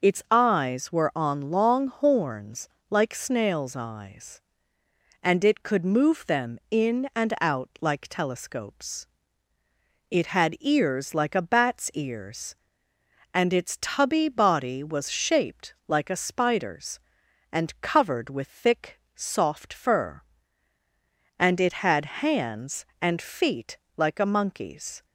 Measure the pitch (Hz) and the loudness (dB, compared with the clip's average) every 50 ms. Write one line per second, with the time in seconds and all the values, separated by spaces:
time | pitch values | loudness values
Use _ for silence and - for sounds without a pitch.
0 | - 196 190 - - _ 220 240 247 240 208 160 135 127 127 127 - - 170 165 | 4 2 2 0 0 _ 4 6 6 6 4 2 2 0 -2 -6 -8 -4 0 0
1 | 156 143 _ 160 156 147 143 147 139 139 165 190 214 233 247 269 277 262 - - | 0 0 _ 0 -2 0 -2 -2 -4 -2 0 2 4 4 4 2 0 -4 -4 2
2 | - 294 277 240 170 131 110 107 101 104 117 - - _ _ _ _ _ 214 208 | 4 4 4 4 0 -2 -6 -8 -10 -12 -14 -14 -16 _ _ _ _ _ 2 2
3 | 220 - - - - - 254 233 220 208 175 151 139 123 127 131 117 117 110 107 | 2 2 -2 -10 -4 -2 0 2 2 2 0 0 -4 -6 -6 -8 -8 -8 -8 -12
4 | 101 98 - - - - - - _ _ _ _ _ _ _ _ _ _ _ _ | -12 -14 -16 -18 -20 -20 -20 -20 _ _ _ _ _ _ _ _ _ _ _ _
5 | _ _ _ _ - 180 180 180 190 208 214 - _ - 220 190 170 185 202 240 | _ _ _ _ 0 2 2 4 4 4 2 2 _ -2 -2 0 0 2 2 4
6 | 285 311 320 - - - 160 139 123 117 117 110 _ _ 220 226 220 226 233 247 | 4 4 2 0 -2 -2 -2 -2 -2 -6 -10 -14 _ _ 0 2 2 2 0 -2
7 | 262 277 _ 233 226 214 214 - - 160 143 131 131 _ _ - 160 156 147 139 | -4 -4 _ -2 -2 -2 -2 0 0 0 0 0 -4 _ _ -4 -2 -2 -2 -2
8 | - - - - 160 135 123 - - - - 123 107 101 _ _ - - - - | -6 -10 -6 -4 -4 -4 -4 -8 -12 -10 -10 -10 -10 -10 _ _ -14 -12 -12 -12
9 | - _ _ _ _ _ _ _ _ _ _ _ _ _ _ _ _ _ _ _ | -14 _ _ _ _ _ _ _ _ _ _ _ _ _ _ _ _ _ _ _
10 | _ _ - 175 165 - - 185 170 160 165 - - 277 294 294 202 143 131 131 | _ _ 0 0 0 2 2 2 2 2 0 -2 0 2 2 4 4 2 0 -2
11 | 139 - - 156 151 151 - 190 170 - 233 240 240 185 - - - - - - | -6 -4 -2 -2 -2 0 0 -2 0 2 4 4 4 2 -2 -6 -10 -8 -6 -6
12 | 147 131 120 107 95 98 110 - - - - _ _ _ _ _ _ _ _ _ | -6 -6 -8 -10 -12 -14 -14 -14 -14 -14 -16 _ _ _ _ _ _ _ _ _
13 | _ _ _ _ _ _ - 180 180 180 185 180 175 - - _ - - - - | _ _ _ _ _ _ 0 0 2 2 2 0 0 -2 -10 _ -8 -6 2 2
14 | 285 262 311 320 311 311 247 - 214 190 170 147 127 123 127 131 147 151 160 143 | 2 4 4 0 0 0 2 4 4 4 4 4 0 -4 -6 -6 -6 -4 -4 -4
15 | 139 - - - - - 330 302 185 - - _ - - _ _ _ - 160 151 | -4 -4 -6 -4 0 2 2 2 2 0 -8 _ -20 -20 _ _ _ 0 0 0
16 | 143 - 185 - - - - - 247 240 240 202 123 101 85 - - - - - | 0 -2 -6 -6 -6 -6 -2 0 0 2 2 0 -2 -6 -12 -12 -14 -14 -14 -16
17 | _ _ _ _ _ _ _ _ _ _ - 165 165 156 - _ - - - 311 | _ _ _ _ _ _ _ _ _ _ -2 -2 -2 -2 -6 _ -10 4 4 4
18 | 262 175 131 117 113 139 135 139 139 _ _ - - 233 240 _ - - - _ | 4 4 -2 -6 -6 -8 -8 -8 -8 _ _ 0 2 2 2 _ -4 -20 -20 _
19 | _ _ _ - - - - - 180 147 147 - - _ - - - 254 226 170 | _ _ _ -12 -10 -6 0 0 0 0 0 -4 -14 _ -20 -6 0 2 2 2
20 | 107 80 71 - _ _ _ _ _ _ _ _ _ _ _ _ _ _ _ _ | 0 -4 -10 -16 _ _ _ _ _ _ _ _ _ _ _ _ _ _ _ _
21 | _ _ _ _ _ _ _ - 180 180 180 175 185 180 - - - 185 156 147 | _ _ _ _ _ _ _ 0 2 2 4 4 2 0 0 0 2 2 2 2
22 | 147 151 - - 277 302 311 226 131 117 110 107 120 139 - - - _ _ _ | 0 -4 -8 -4 -2 0 0 0 -2 -4 -6 -8 -10 -10 -12 -12 -14 _ _ _
23 | 175 175 170 165 - - - - 370 302 190 120 110 - - _ _ _ _ - | -2 -2 -2 -2 -6 -12 -4 0 0 0 0 -2 -8 -12 -18 _ _ _ _ -2
24 | 156 156 - - 202 202 202 208 202 190 - - 101 85 69 - - - - - | -2 0 0 0 -2 2 2 0 0 0 -4 -8 -12 -12 -12 -14 -14 -14 -14 -16
25 | _ _ | _ _